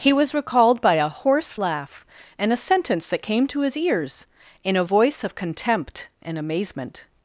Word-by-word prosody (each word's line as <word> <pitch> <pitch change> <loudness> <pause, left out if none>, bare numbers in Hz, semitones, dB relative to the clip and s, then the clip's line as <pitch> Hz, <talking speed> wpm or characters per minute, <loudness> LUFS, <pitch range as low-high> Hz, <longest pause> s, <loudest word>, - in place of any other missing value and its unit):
He 275 0 +6
was 285 0 +2
recalled 245 -4 +4
by - - +5
a 150 -1 +2
hoarse 270 - 0
laugh 155 -8 -5 0.3
and 210 +4 +1
a - - +2
sentence 250 - 0
that - - -2
came 235 +6 0
to 285 0 -3
his 275 +1 -1
ears 340 +3 -2 0.3
in 190 0 0
a 180 - +3
voice 225 - +2
of 205 - -6
contempt 195 +6 -3
and 165 -1 -7
amazement. 155 -4 -6
220 Hz, 180 wpm, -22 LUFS, 170-275 Hz, 0.3 s, He